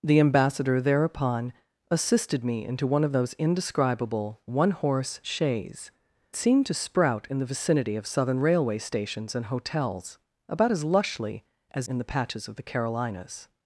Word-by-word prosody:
The 150 -2 +7
ambassador 135 -2 +4
thereupon 140 -4 +1 0.4
assisted 165 - +2
me 120 -3 -3
into 130 +3 -2
one 145 +3 +3
of 150 - +1
those 125 -2 0
indescribable 125 - -1
one 145 - +3
horse 140 -6 -2
"shays" - - -3 0.5
seem 260 +3 +5
to - - -3
sprout 145 - +1
in 135 0 -3
the 135 - -1
vicinity 135 -4 0
of 105 -1 -7
Southern 130 -1 0
railway 150 -9 +3
stations 105 0 -5
and 120 -2 -4
hotels 125 - -4 0.3
about 225 +2 +3
as 170 -9 0
lushly 120 - 0 0.3
as 135 -2 -4
in 130 -1 -4
the 120 - -3
patches 120 -6 -4
of - - -13
the - - -11
Carolinas. 115 -5 -5
130 Hz, 155 wpm, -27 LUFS, 115-150 Hz, 0.5 s, The